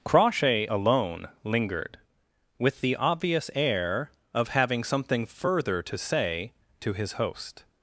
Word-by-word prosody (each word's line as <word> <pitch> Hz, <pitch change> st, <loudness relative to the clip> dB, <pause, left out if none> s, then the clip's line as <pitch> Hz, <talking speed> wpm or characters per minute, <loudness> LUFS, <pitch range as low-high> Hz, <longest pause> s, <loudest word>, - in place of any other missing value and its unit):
Crawshay 145 Hz, -, +5 dB
alone 105 Hz, -4 st, +1 dB, 0.2 s
lingered, 110 Hz, -2 st, -2 dB, 0.6 s
with 135 Hz, +2 st, +1 dB
the 130 Hz, 0 st, +2 dB
obvious 165 Hz, 0 st, 0 dB
air 100 Hz, -12 st, 0 dB, 0.2 s
of 120 Hz, 0 st, 0 dB
having 125 Hz, -3 st, +2 dB
something 130 Hz, -3 st, -1 dB
further 145 Hz, -, -1 dB
to -, -, -7 dB
say 85 Hz, 0 st, -1 dB, 0.3 s
to -, -, -2 dB
his 100 Hz, -1 st, -5 dB
host. -, -, -5 dB
120 Hz, 125 wpm, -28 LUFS, 105-140 Hz, 0.6 s, Crawshay